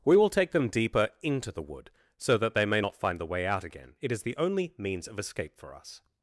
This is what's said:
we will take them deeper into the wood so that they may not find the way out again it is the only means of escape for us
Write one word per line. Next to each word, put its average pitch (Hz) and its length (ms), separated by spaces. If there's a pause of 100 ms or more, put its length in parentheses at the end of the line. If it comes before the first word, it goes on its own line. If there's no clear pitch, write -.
we 170 140
will 208 140
take 190 200
them 139 180
deeper 113 400 (120)
into 139 300
the - 100
wood 73 300 (260)
so - 200
that 110 180
they 104 100
may 104 160
not 101 160
find 90 240
the 82 80
way 90 180
out 95 200
again 67 360
it 123 120
is 110 100
the 123 140
only 180 420
means 98 300
of 104 100
escape - 400
for 67 160
us - 280 (200)